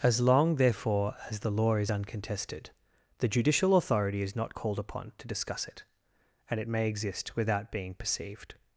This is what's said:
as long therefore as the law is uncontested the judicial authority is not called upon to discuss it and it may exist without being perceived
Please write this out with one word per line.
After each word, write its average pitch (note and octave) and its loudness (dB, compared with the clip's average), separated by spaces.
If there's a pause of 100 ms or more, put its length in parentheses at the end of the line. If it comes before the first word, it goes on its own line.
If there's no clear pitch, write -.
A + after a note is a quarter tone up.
as A#2+ 4
long C3+ 6
therefore A2 2 (140)
as G#2+ -6
the A2 -2
law A2 4
is G#2 0
uncontested G2+ -6 (480)
the A#2+ 0
judicial D3 4
authority G2+ 2
is G2 -2
not A2+ -4
called G#2 -4
upon G2+ -10
to - -18
discuss - -6
it - -20 (640)
and A2+ -2
it A2 -6
may A2+ 0
exist G#2 -4
without G#2 0
being F#2 -6
perceived - -8 (220)